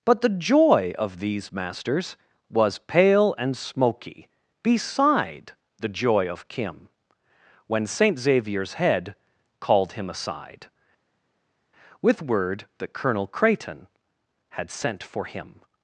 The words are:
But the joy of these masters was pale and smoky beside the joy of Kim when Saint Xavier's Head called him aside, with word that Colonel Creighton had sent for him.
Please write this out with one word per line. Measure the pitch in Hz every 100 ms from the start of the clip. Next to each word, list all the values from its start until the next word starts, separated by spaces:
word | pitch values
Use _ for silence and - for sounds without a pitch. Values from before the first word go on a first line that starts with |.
But | - 233
the | 240
joy | 190 165 285 320 143 92 -
of | 107 92
these | 104 104 -
masters | 95 92 87 - 151 180 - _ _ _
was | 110 107 98
pale | - 165 190 202 208 -
and | 127
smoky | 131 - 131 127 113 - - - _ _ _
beside | 226 233 - - 285 269 92 73 - - _ _
the | 110
joy | 90 120 104 92
of | 87 -
Kim | - 101 80 - _ _ _ _ _ _ _ _
when | 110
Saint | 107 - 214 139
Xavier's | 127 131 107 98 95
Head | - 170 98 90 - _ _ _ _
called | - 104 92
him | - 95
aside, | - - 73 69 69 - _ _ _ _ _ _ _ _ _ _ _ - -
with | 208 247
word | 143 107 92 98 - _
that | -
Colonel | - 135 107 98
Creighton | - 220 208 - 76 - _ _ _ _ _ _
had | - -
sent | - 131 98
for | - 107
him. | 90 98 65 - _ _